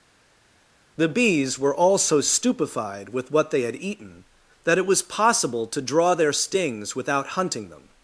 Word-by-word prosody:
The 165 +1 +2
bees 160 - +1
were 140 +1 0
all 185 +3 +4
so 165 -6 +3
stupefied 115 - -1
with 130 +3 -7
what 155 0 +1
they - - 0
had 115 - -5
eaten 105 - -11 0.4
that 165 +2 +3
it 185 - -1
was 190 -2 +3
possible 210 - +1
to 145 +6 -5
draw 165 +7 +2
their 155 -4 +1
stings 140 - -2
without 140 +1 -3
hunting 150 - -4
them. - - -24
150 Hz, 165 wpm, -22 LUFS, 125-180 Hz, 0.4 s, all